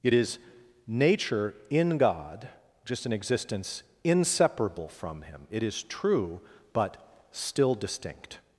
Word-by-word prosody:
It 125 -1 +4
is 120 -1 +4 0.5
Nature 115 - +3 0.2
in 165 +2 +3
God; 85 - +1 0.4
just 125 +1 -5
an 120 - -2
existence 105 -2 -3 0.2
inseparable 165 - +3
from 80 -1 -11
him, 70 -2 -18
it 110 +1 -3
is 110 0 -2
true, 100 - -1 0.3
but - - 0 0.3
still 130 -3 +2
distinct. - - -8
115 Hz, 120 wpm, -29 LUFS, 95-145 Hz, 0.5 s, It